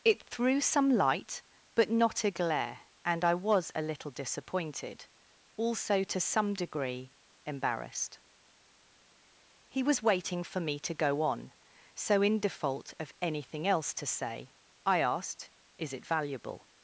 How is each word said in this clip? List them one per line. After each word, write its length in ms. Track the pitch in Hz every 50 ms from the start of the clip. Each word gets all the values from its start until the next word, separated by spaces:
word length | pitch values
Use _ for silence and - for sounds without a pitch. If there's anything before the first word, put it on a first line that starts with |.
| _
It 200 | 233 214 - -
threw 380 | - - - 240 254 262 277
some 280 | - - - 294 277 277
light, 540 | 262 208 147 135 143 185 - - - - - _ - - _ _ _
but 160 | - 208 -
not 320 | 226 226 233 226 - - -
a 80 | 202
glare, 500 | 180 - 175 165 156 139 120 120 123 - - _ _ _ _
and 180 | 175 170 170 180
I 120 | 170 175
was 360 | 180 185 214 214 190 170 - -
a 80 | 156 156
little 260 | 156 156 - - 147
disappointed, 960 | 127 - 139 - - 156 - - - 185 165 156 143 - - 117 - - - - _ _ _ _ _ _ _ _ _
also 480 | - 226 233 233 - - - 208 190 196
to 160 | - - 190
some 360 | - - - 220 208 202 202
degree 580 | - 175 - - 151 135 127 127 127 127 131 _ _ _ _ _ _ _
embarrassed. 720 | 147 143 135 135 127 117 120 117 120 - - - - - - _ _ _ _ _ _ _ _ _ _ _ _ _ _ _ _ _ _ _ _ _ _ _ _ _ _ _ _ _
He 160 | _ - 269 254
was 180 | 277 285 -
waiting 420 | 220 220 196 185 - - 185 175 170
for 160 | - - 185
me 200 | 170 151 147 143
to 160 | - - 160
go 260 | - 160 143 143 147
on, 320 | 156 147 120 117 123 135 - _ _ _ - - - - _
so, 300 | - - - 208 196 202
in 160 | 208 214 214
default 560 | 190 190 - - - 139 135 135 - - - -
of 140 | 160 - - _
anything 460 | 180 170 151 151 139 - - 151 160
else 260 | 196 190 160 156 - -
to 120 | - 147
say, 460 | - - - 139 117 113 117 131 - _ _ _ _ _ _ _
I 140 | 196 190 170
asked, 500 | 143 123 131 175 185 - - - - - _ _ _ _ _ -
"Is 140 | 160 143
it 140 | 139 - -
valuable?" 600 | - 165 160 151 143 139 - - 117 101 - - _ _ _